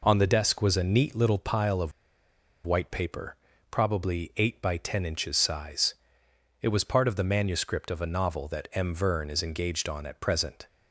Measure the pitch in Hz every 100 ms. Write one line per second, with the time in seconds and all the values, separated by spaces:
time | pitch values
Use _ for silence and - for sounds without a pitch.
0 | 107 104 95 110 104 - 104 92 90 110
1 | 151 110 113 101 - 110 104 95 82 -
2 | _ _ _ _ _ _ 85 87 87 -
3 | 87 - 87 - _ _ _ - 110 104
4 | 92 85 82 - 110 - 95 87 - 104
5 | 87 80 - - - 78 76 71 - -
6 | _ _ _ _ _ _ 117 104 - 131
7 | 127 98 92 101 101 85 - 85 - 82
8 | 85 90 92 80 73 78 - 98 90 82
9 | 98 82 73 76 85 80 87 82 - 76
10 | 73 - - 82 78 - - _ _